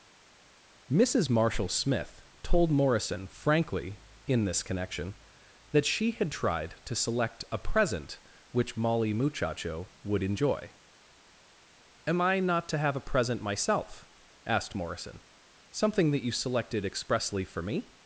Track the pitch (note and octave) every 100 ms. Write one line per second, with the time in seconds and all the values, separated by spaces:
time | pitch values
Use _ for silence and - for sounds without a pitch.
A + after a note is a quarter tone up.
0 | - - - - - - - - - D3
1 | B3 B3+ C3+ A#2 A2+ - F#2+ - C#3 A2+
2 | D2 - - - - F3 E3+ C#3+ C#3 A2+
3 | - F#2+ F#2+ - D3 D#3+ D#3+ F2 F2 G2+
4 | - - - B2 G2+ E2+ - F#2+ F#2 -
5 | E2+ - - - - - - D3 C#3+ -
6 | A3+ A3 F3+ - G#2+ E2 D#2 - - A#2
7 | - A#2 A2+ - - - - A3 F#3 F#2
8 | C#2 - - - - B2 A#2+ - A#2 A#2
9 | A2 G#2+ C#3+ C#3+ E2 D#2 E2+ D#2+ F#2+ -
10 | G2+ G2+ F#2+ G2+ C#3+ G2+ E2 - - -
11 | - - - - - - - - - -
12 | - F3 F3+ F#3+ F#3 E3+ - D3+ D3 C3+
13 | - C3+ A#2+ A2+ G#2 G2+ - G3+ - -
14 | - - - - - A2 - G2+ E2+ F2
15 | - - - - - - - - G#3+ G#3
16 | D#3+ C#3+ A#2+ - B2+ B2 A2 A2 F#2+ -
17 | - A2+ - G2+ F#2 - F2 D3+ - -